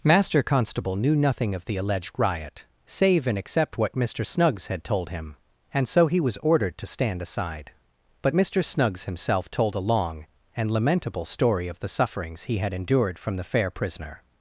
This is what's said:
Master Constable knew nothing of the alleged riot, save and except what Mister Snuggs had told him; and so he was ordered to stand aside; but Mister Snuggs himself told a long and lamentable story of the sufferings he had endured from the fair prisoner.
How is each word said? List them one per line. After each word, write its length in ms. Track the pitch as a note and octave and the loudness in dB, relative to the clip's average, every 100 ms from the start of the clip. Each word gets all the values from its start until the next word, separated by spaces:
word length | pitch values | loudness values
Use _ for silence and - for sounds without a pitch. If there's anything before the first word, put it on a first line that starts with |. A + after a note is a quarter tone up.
Master 380 | - F3 - D3+ | 6 4 4 0
Constable 540 | - C#3 A2+ - F#2+ | 2 0 0 -2 -4
knew 200 | F#2+ B2 | 0 2
nothing 380 | D3+ D3 - A2 | 2 2 0 -2
of 120 | F#2+ | -4
the 120 | - F#2+ | -4 -4
alleged 400 | G2+ G2 F2 - | -2 -2 -4 -2
riot, 480 | G#2+ E2+ D2+ - - _ - | -2 -2 -8 -14 -20 _ -10
save 400 | - F#3+ F3+ B2+ | 0 4 4 2
and 100 | G2+ | -2
except 400 | - - D3+ - | 0 -2 0 0
what 180 | G#2+ | -2
Mister 280 | C3 B2 - | 0 -2 -2
Snuggs 480 | A2 - E3+ G#2 - | -2 2 2 2 -6
had 160 | F#2 | -6
told 240 | - G2+ F2 | -2 -2 -2
him; 260 | F2+ D#2 - _ _ _ | -8 -8 -14 _ _ _
and 160 | C#3 C3 | -2 2
so 180 | F3 D#3+ | 4 4
he 140 | F3 | 4
was 160 | C#3 - | 0 0
ordered 400 | D3+ D#3+ G2 - | 2 2 2 -4
to 100 | G2 | -8
stand 340 | - A#2+ F2+ | -2 -2 -2
aside; 520 | E2+ - F2 D#2 D2 _ _ _ _ _ | -4 -4 -4 -8 -14 _ _ _ _ _
but 120 | C3+ | 0
Mister 300 | D#3+ F#3+ F#3+ | 2 2 0
Snuggs 440 | E3+ - A#2+ F2+ | 0 2 2 0
himself 440 | - F2+ - F#2+ - | -6 -4 0 0 0
told 260 | - A2 | 0 0
a 120 | G2 G2 | 0 0
long 400 | A2+ E2+ D#2+ D2+ _ _ | 2 0 -6 -14 _ _
and 160 | - G#2+ | -4 0
lamentable 540 | A2 A#2+ F3+ - F2+ | 2 2 2 -2 -6
story 420 | E2 - B2 F#2+ F2 | -6 2 2 2 -2
of 120 | F2 | -6
the 100 | G2+ | -4
sufferings 540 | - B2 - E2 E2 | 0 0 -2 -8 -8
he 160 | - A2 | -4 -2
had 160 | G2+ | -2
endured 420 | F#2 F#2 C3 G2+ F2 | -4 2 2 2 -2
from 200 | - F#2 | -4 -4
the 120 | - | -2
fair 220 | B2 F#2+ | 0 0
prisoner. 500 | - F#2+ - D2+ - _ _ | -2 -6 -4 -10 -12 _ _